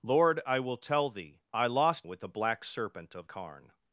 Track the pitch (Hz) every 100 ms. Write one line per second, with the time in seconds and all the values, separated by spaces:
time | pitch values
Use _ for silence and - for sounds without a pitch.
0 | 113 143 170 156 135 131 127 120 - 147
1 | 143 101 78 71 _ 110 120 127 160 165
2 | 87 - 98 107 110 113 - - 107 92
3 | 82 90 82 95 85 71 67 _ _